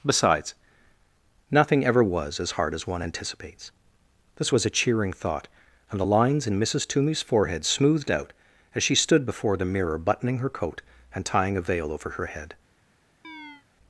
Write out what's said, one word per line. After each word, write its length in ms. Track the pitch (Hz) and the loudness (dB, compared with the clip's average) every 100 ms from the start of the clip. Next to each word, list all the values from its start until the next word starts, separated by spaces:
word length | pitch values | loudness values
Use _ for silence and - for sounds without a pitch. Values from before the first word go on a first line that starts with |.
Besides, 520 | 147 - 101 78 - - _ _ _ _ _ _ _ _ _ | 0 2 4 2 0 -18 _ _ _ _ _ _ _ _ _
nothing 340 | 147 147 147 | 2 4 2
ever 180 | 123 120 | 4 4
was 360 | 107 87 73 - | 4 0 -4 -6
as 120 | 87 | -6
hard 220 | - 78 | -2 -2
as 140 | 80 - | -4 -6
one 160 | 87 | -4
anticipates. 720 | 87 - 95 - 82 - - _ _ _ _ _ _ - | -6 -8 -10 -12 -18 -18 -20 _ _ _ _ _ _ -6
This 180 | - | 0
was 140 | 123 110 | 2 2
a 40 | |
cheering 440 | - - 113 98 | 0 0 0 0
thought, 340 | 90 90 73 - _ _ _ _ | -4 -4 -4 -8 _ _ _ _
and 80 | 101 | -4
the 60 | |
lines 460 | 95 104 123 147 113 | 2 4 4 2 0
in 100 | 98 | 0
Missus 260 | 110 143 | 0 -2
Toomey's 380 | - 143 143 156 | 0 0 0 -2
forehead 420 | - 117 87 82 | 0 2 2 0
smoothed 460 | - - 139 156 135 | -4 2 4 4 0
out 220 | 78 - _ _ _ _ | -4 -4 _ _ _ _
as 80 | 110 | -4
she 140 | - 131 | 2 2
stood 280 | - 160 | 4 4
before 320 | 123 - 110 92 | 4 -2 -2 0
the 80 | |
mirror 320 | 92 98 87 80 | 0 0 0 0
buttoning 420 | 85 107 123 127 | 0 0 -2 -2
her 100 | 127 | -4
coat 320 | - 82 - _ - - | -4 -6 -6 _ -20 -12
and 100 | - | -10
tying 320 | 92 104 95 95 | 0 0 2 -2
a 40 | |
veil 320 | 85 87 78 | -2 -2 -2
over 160 | 76 - | -6 -8
her 160 | - 90 | -8 -8
head. 280 | 80 76 - _ _ _ _ _ _ 311 302 294 285 _ _ | -10 -16 -20 _ _ _ _ _ _ -20 -18 -18 -20 _ _